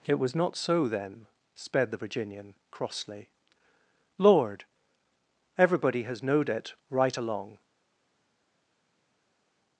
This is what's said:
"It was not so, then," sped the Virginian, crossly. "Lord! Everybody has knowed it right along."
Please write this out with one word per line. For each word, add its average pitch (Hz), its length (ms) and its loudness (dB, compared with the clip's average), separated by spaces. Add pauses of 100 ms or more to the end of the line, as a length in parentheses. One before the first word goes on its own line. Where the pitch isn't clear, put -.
"It 143 140 0
was 131 160 -2
not 170 220 0
so, 170 320 0
then," 104 400 -4 (280)
sped 123 360 -2
the 110 60 -8
Virginian, 101 580 -8 (160)
crossly. 104 580 -10 (880)
"Lord! 151 480 6 (920)
Everybody 143 440 4
has 117 200 -8
knowed 143 260 2
it - 240 -6 (160)
right 131 280 2
along." 104 400 -8 (2250)